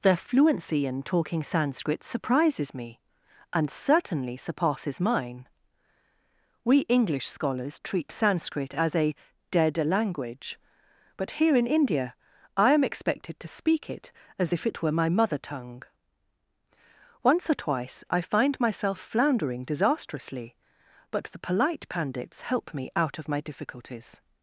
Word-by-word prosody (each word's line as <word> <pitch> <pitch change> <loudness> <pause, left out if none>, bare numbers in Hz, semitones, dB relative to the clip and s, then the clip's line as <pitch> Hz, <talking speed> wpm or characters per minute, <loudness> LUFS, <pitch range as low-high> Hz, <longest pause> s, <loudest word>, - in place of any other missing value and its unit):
Their 190 -3 +6
fluency 245 - +3
in 130 +1 -4
talking 165 -1 -1
Sanskrit 150 -1 -1
surprises 250 - +1
me, 120 -3 -10 0.5
and 155 -3 +2
certainly 160 - +1
surpasses 150 -1 -2
mine. 130 - -1 1.2
We 265 +4 +7
English 210 - +3
scholars 135 0 -3
treat 180 -6 -3
Sanskrit 170 -10 0
as 165 0 0
a 155 -2 +2 0.4
dead 160 -3 +3
language, 155 - -1 0.6
but 190 - -3
here 310 -1 +4
in 240 -1 +4
India 175 - +2 0.4
I 245 +8 +7
am 300 -1 +5
expected - - -3
to - - -9
speak 320 -1 0
it - - -11 0.3
as 175 -1 +1
if 170 - -1
it 230 - -2
were 155 -2 +1
my 165 0 +2
mother 175 -5 +2
tongue. 125 -3 -10 1.4
Once 310 +7 +4
or - - +4
twice 130 - -4
I 180 - +2
find 225 +10 +2
myself 200 -4 0
floundering 220 - +1
disastrously, 140 - -1 0.6
but - - -3
the - - -12
polite 290 - 0
Pandits 135 -8 -5
help 250 -7 -3
me 135 -3 -6
out 160 -2 0
of 155 - -10
my 145 0 0
difficulties. 125 -5 -11
165 Hz, 135 wpm, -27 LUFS, 140-230 Hz, 1.4 s, We